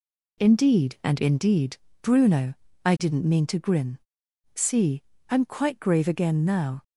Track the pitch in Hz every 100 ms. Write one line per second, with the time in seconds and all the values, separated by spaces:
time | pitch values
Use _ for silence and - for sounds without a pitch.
0 | _ _ _ _ 208 226 277 220 131 -
1 | - 143 147 139 202 190 131 - - -
2 | - 254 247 151 131 - - _ 180 175
3 | 170 147 160 165 151 180 202 170 127 127
4 | _ _ _ _ _ - - 240 170 139
5 | _ _ _ 262 254 - 294 - 196 165
6 | 160 160 170 156 160 196 139 135 _